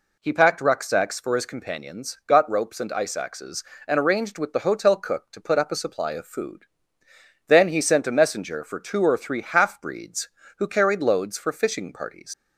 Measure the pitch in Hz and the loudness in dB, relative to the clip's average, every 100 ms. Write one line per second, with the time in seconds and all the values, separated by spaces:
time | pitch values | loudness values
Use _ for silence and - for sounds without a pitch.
0 | _ _ 151 151 165 165 139 131 - 104 | _ _ -6 4 4 4 0 0 0 0
1 | 101 - 131 123 120 104 98 80 71 92 | 0 -4 -2 -2 -4 -10 -10 -10 -10 -12
2 | 131 - - 147 131 107 113 - 113 104 | -14 -16 4 4 4 -2 -2 -8 -6 -4
3 | 98 - 65 - 65 - - - - 147 | -4 -6 -8 -12 -14 -14 -16 -20 -2 2
4 | 147 202 220 - 151 123 175 208 208 196 | 2 0 -2 -6 -4 -2 -2 2 2 2
5 | - 85 _ - - 147 147 160 160 - | -2 -6 _ -16 0 0 0 -4 -6 -6
6 | 76 165 - - 78 - _ _ _ _ | -6 -6 -10 -10 -10 -12 _ _ _ _
7 | _ _ _ _ - 156 190 160 - 151 | _ _ _ _ 6 6 6 0 2 0
8 | 127 123 156 110 87 76 76 92 - 202 | 2 2 2 0 -8 -10 -10 -12 -6 0
9 | 175 123 - 127 - 170 196 - 78 60 | 2 2 -2 -8 0 2 2 -2 -12 -12
10 | 55 - - _ - _ 202 208 196 196 | -12 -12 -12 _ -20 _ -4 2 2 2
11 | 131 95 98 - 160 - 220 - 87 - | 2 2 0 -6 -8 -2 -4 -2 -12 -10
12 | 58 - - - _ | -12 -12 -20 -20 _